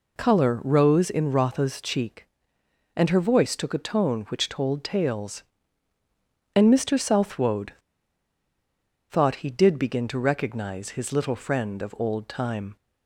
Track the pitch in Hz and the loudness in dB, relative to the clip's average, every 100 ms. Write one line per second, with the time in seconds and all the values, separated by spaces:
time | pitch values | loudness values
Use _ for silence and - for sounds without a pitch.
0 | _ - 247 202 127 117 131 147 147 156 | _ -4 2 4 4 0 2 4 6 4
1 | 180 - 156 131 127 135 139 - - 143 | 2 -2 0 2 0 0 -4 -4 -6 -4
2 | 113 - _ _ _ _ _ _ _ - | -4 -10 _ _ _ _ _ _ _ -2
3 | 165 185 175 247 139 - 143 151 - 214 | 2 2 4 2 2 -2 -4 -6 -2 0
4 | 175 113 104 120 - - 135 143 - 208 | 0 -2 -6 -6 -6 -2 -2 -2 -4 -2
5 | 156 107 104 - _ _ _ _ _ _ | -2 -2 -8 -14 _ _ _ _ _ _
6 | _ _ _ _ _ 202 214 262 - 262 | _ _ _ _ _ 4 6 6 2 -2
7 | - 208 202 - 123 104 101 - _ _ | 2 0 0 -2 -2 -2 -6 -16 _ _
8 | _ _ _ _ _ _ _ _ _ _ | _ _ _ _ _ _ _ _ _ _
9 | _ 170 143 - 143 120 190 143 131 123 | _ 2 2 0 -10 2 4 4 -2 -2
10 | 120 127 131 143 127 113 101 95 101 - | -4 -2 -2 -2 -4 -6 -8 -8 -10 -10
11 | 120 139 143 120 - 135 107 98 104 - | -4 -2 -2 -6 -4 -4 -4 -6 -10 -4
12 | 113 107 107 - 123 110 98 104 _ _ | -4 -4 -8 -6 -4 -6 -8 -14 _ _